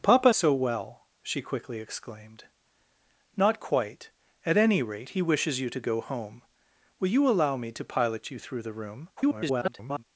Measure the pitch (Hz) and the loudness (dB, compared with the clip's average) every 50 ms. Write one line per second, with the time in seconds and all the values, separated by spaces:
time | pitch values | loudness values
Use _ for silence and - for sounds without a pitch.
0 | - - 233 262 - 254 220 - - 156 139 131 131 123 120 110 98 113 120 - | 6 6 6 8 6 4 4 6 2 2 2 2 0 0 -2 -4 -6 -8 -14 -20
1 | _ _ _ _ _ - - 143 123 - 139 123 - - 120 110 110 - - - | _ _ _ _ _ -8 -8 -6 -4 -4 -6 -6 -6 -8 -10 -10 -10 -10 -12 -12
2 | - - 110 107 107 110 110 113 - _ _ _ _ _ _ _ _ _ _ _ | -12 -14 -14 -16 -18 -20 -20 -20 -20 _ _ _ _ _ _ _ _ _ _ _
3 | _ _ _ _ _ _ _ - 190 214 214 - - - 151 131 110 104 131 _ | _ _ _ _ _ _ _ 4 4 4 4 0 -2 2 2 2 2 0 -6 _
4 | - - _ _ _ _ _ _ _ 160 165 202 220 226 214 165 123 107 104 104 | -20 -20 _ _ _ _ _ _ _ 2 4 4 6 6 4 2 2 -2 -4 -8
5 | 123 - - 190 180 160 156 - - 165 135 123 131 120 - 127 - 120 113 113 | -10 -4 -2 -2 2 2 2 0 0 -2 -2 -2 -4 -4 -6 -4 -2 -2 -2 -2
6 | - - 139 123 110 104 113 120 _ _ _ _ _ _ _ _ _ _ _ _ | -2 -4 -6 -6 -6 -10 -12 -18 _ _ _ _ _ _ _ _ _ _ _ _
7 | 196 185 208 269 285 269 220 185 156 143 135 123 120 117 113 - 120 - - 135 | -2 0 2 4 4 4 4 4 2 2 0 -2 -4 -8 -8 -8 -10 -2 0 2
8 | 123 117 113 110 - - 139 120 - - 135 120 113 113 107 110 107 104 107 123 | 2 2 0 -4 -8 -10 -12 -12 -10 -8 -8 -8 -6 -8 -8 -8 -10 -10 -10 -12
9 | 160 - _ - - 294 254 214 185 143 131 123 123 - - - 107 135 143 143 | -14 -16 _ 0 0 0 0 0 -2 -2 -2 0 -2 -4 -6 -8 -10 -8 -8 -8
10 | - _ _ | -10 _ _